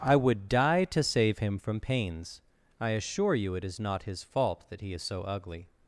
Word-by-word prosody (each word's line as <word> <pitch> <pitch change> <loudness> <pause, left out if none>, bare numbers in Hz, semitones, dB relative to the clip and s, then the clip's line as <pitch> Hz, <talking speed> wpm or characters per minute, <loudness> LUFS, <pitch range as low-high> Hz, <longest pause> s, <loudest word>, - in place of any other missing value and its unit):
"I 140 +2 +7
would 120 -8 +3
die 150 +9 +5
to 160 -4 +1
save 110 -5 +3
him 100 -3 -1
from 110 +2 -4
pains. 95 -10 -4 0.4
I 115 - -1
assure 190 - +1
you 100 -7 -2
it 90 - -5
is 95 -2 -7
not 100 -3 -3
his 95 -3 -8
fault 130 +9 -1
that 105 -1 -13
he 100 -2 -7
is 85 -2 -8
so 95 -2 -4
ugly." 90 -3 -8
105 Hz, 215 wpm, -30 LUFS, 95-125 Hz, 0.4 s, I